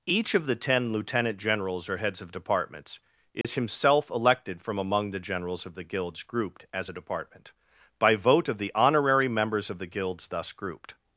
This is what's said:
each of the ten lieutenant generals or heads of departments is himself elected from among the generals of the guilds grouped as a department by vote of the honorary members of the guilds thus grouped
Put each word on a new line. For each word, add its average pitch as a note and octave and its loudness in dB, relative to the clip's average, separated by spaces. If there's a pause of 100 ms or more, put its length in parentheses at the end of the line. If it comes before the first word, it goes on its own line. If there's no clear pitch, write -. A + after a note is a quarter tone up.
each G#3+ 0
of E3 2
the B2+ 2
ten B2 2
lieutenant A2 0
generals F#2+ -2
or F#2+ -2
heads G2+ -4
of F2+ -14
departments E2+ -4 (360)
is A#2 -4
himself C#3 2
elected A#2 0
from G2+ -4
among G2+ 0
the F#2+ -6
generals F2+ -6
of E2+ -14
the F2+ -12
guilds F2 -6
grouped A2 -6
as F#2 -6
a F#2 -10
department - -8 (480)
by A2 6
vote B2+ 4
of A2 -2
the G2+ -2
honorary C3+ 4
members A2 0
of F#2 -6
the F#2+ -6
guilds F#2 -4
thus E2+ -6
grouped - -10 (220)